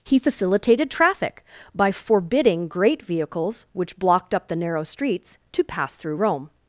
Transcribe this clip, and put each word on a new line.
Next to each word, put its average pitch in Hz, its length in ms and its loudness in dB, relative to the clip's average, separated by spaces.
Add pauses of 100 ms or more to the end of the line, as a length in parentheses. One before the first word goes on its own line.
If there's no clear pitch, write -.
He 269 140 2
facilitated 233 720 2
traffic - 540 -2 (320)
by 196 160 2
forbidding 190 760 2
great 202 380 0
vehicles, 165 680 -4
which 180 260 -6
blocked 180 340 2
up 190 160 -6
the 165 80 -6
narrow 165 280 -4
streets, - 560 -6 (140)
to 349 100 0
pass - 340 -6
through 151 200 -6
Rome. 160 360 -2 (180)